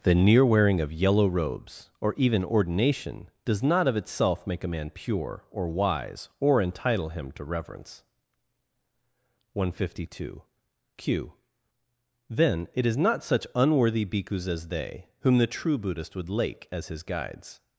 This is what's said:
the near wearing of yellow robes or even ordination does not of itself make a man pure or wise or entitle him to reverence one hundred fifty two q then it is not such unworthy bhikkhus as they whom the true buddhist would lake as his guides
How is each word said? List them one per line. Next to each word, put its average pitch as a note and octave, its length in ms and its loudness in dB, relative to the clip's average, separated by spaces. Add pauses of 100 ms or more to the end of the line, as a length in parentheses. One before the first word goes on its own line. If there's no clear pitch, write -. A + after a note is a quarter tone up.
the F2 120 6
near G#2 280 8
wearing G#2 380 6
of D2+ 100 -2
yellow G2 360 4
robes D#2+ 720 -4
or G#2+ 160 -2
even A#2 280 2
ordination F#2 840 0 (160)
does G#2+ 160 0
not E3 260 2
of A#2+ 80 0
itself G2 520 -2
make F2+ 160 -4
a F#2+ 40 -4
man D#2 240 -4
pure D2+ 640 -6
or F#2 160 -4
wise D#2+ 640 -2 (100)
or C3+ 220 4
entitle F2+ 480 -2
him D2 220 -8
to D2+ 120 -12
reverence D2 600 -8 (1500)
one G2 140 0
hundred F2+ 100 -2
fifty F2 380 -6
two A1 300 -10 (520)
q E2+ 380 -4 (960)
then A2 420 0
it B2 140 -2
is A2+ 100 0
not F#3 260 0
such - 320 -2
unworthy B2 520 2
bhikkhus F#2+ 420 -4
as E2+ 200 -4
they E2 400 -6 (100)
whom B2+ 180 4
the A#2+ 100 4
true D3+ 300 -4
buddhist F#2+ 400 -6
would F2 140 -6
lake G2+ 420 -4
as F2 160 -6
his D#2+ 140 -8
guides C2+ 580 -10 (180)